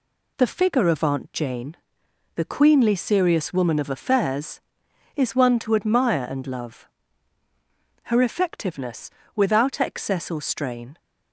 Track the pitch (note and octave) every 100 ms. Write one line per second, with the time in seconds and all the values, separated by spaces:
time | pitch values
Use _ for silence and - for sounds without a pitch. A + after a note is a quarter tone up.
0 | _ _ _ - A#3+ - F4+ C4+ F3+ D#3+
1 | D3+ C#3+ - - C#3 B2 B2+ - _ _
2 | _ _ _ - E3 - D4+ D4 A3 G3
3 | - G3+ F3+ E3 - F3+ F3 D3+ C#3 C3+
4 | - C4 D3+ C#3 D3 - _ _ _ _
5 | _ - B3+ B3 B3+ A#3+ - G#3+ G#3 A#3
6 | C4 D#3 B2 C3+ C3 B2+ A#2+ - - _
7 | _ _ _ _ _ _ _ _ _ _
8 | - A#3 B3+ - F4+ - F#3+ D3 B2 -
9 | - _ _ - G3 G#3+ C4 - - -
10 | - F3+ - D#3+ - - C3+ A#2+ A#2+ D3+
11 | _ _ _